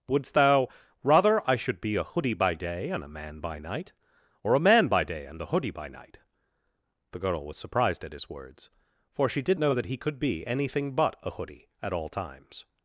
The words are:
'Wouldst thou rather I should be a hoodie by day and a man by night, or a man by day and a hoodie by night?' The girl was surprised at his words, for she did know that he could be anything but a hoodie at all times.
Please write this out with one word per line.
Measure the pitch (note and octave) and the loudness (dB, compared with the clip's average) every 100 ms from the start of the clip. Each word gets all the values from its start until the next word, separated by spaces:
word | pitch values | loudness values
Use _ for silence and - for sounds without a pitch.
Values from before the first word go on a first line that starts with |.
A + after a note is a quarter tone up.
| - | 0
'Wouldst | C#3+ C3+ | -2 2
thou | D3+ C#3 C#3 B2+ - _ _ | 4 6 6 2 -6 _ _
rather | B2+ D#3+ G3+ G#3+ - | 6 6 6 4 2
I | |
should | B2+ - F#2+ | 2 0 -4
be | G#2+ | 0
a | G2+ | 0
hoodie | D#2+ - C3+ | 0 -2 -2
by | F2+ F#2 | 2 0
day | E2 E2+ F2 C#3 | 0 -4 -4 -4
and | F#3+ | -6
a | D2 | -8
man | D2+ D2+ D#2 | -12 -12 -8
by | E2 D#2 | -8 -8
night, | D#2+ A#2 F#3 _ _ _ _ _ | -6 -8 -8 _ _ _ _ _
or | G#2 | 2
a | C3 | 4
man | F3 A#3 D3 | 6 6 4
by | F#2+ | 2
day | D#2 D#2 | 0 -6
and | C#2+ D#2 | -10 -12
a | D#2+ | -2
hoodie | F3+ B2+ | -2 -2
by | D#2 D2 | -8 -12
night?' | C2 - - _ _ _ _ _ _ _ _ _ | -14 -20 -20 _ _ _ _ _ _ _ _ _
The | F2+ | -6
girl | F#2 E2 | -4 -4
was | D2 - | -6 -12
surprised | - A#2+ A2+ E2+ | -4 0 0 0
at | D#2 | -8
his | C#2+ - | -12 -12
words, | C#2+ C2 - - _ _ _ _ | -12 -14 -18 -20 _ _ _ _
for | - C3+ | -2 -2
she | D3 | 0
did | B2+ F#3 | 0 2
know | D3+ | 2
that | B2+ A2+ | 0 -2
he | B2 | -4
could | - C3+ | -6 -2
be | C#3+ E2 - | -2 -2 -4
anything | C3 C#3+ D3 C#3+ | -2 -2 -2 -2
but | C3 D3 - | 0 0 0
a | F#2 | -8
hoodie | - D#2+ C#2+ _ _ | -8 -10 -12 _ _
at | G2+ | -4
all | F2+ D#2 | -4 -4
times. | - E2 C2 _ - - _ | -6 -8 -12 _ -20 -20 _